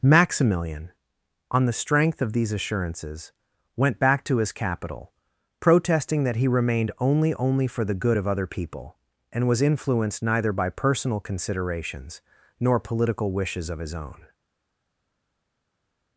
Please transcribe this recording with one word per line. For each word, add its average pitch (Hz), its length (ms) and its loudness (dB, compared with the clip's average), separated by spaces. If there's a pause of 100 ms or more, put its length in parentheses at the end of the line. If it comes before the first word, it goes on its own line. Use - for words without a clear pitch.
Maximilian, 95 840 4 (600)
on 127 140 2
the 120 80 0
strength 151 500 0
of 110 100 -2
these 113 180 0
assurances, 85 800 -6 (440)
went 131 240 0
back 135 240 4
to 131 140 0
his 110 140 0
capital, 85 640 -6 (460)
protesting 165 640 2
that 120 140 0
he 131 100 2
remained 120 500 2
only 147 380 2
only 131 320 0
for 117 180 -2
the 101 80 -2
good 110 240 2
of 98 100 0
other 98 200 0
people, 73 500 -8 (340)
and 123 160 0
was 120 160 2
influenced 127 600 0
neither 113 300 0
by 95 180 -2
personal 127 500 -2
considerations 87 1000 -6 (380)
nor 123 180 2
political 113 540 -2
wishes 92 380 -4
of 80 100 -8
his 82 160 -8
own. 71 320 -12 (1900)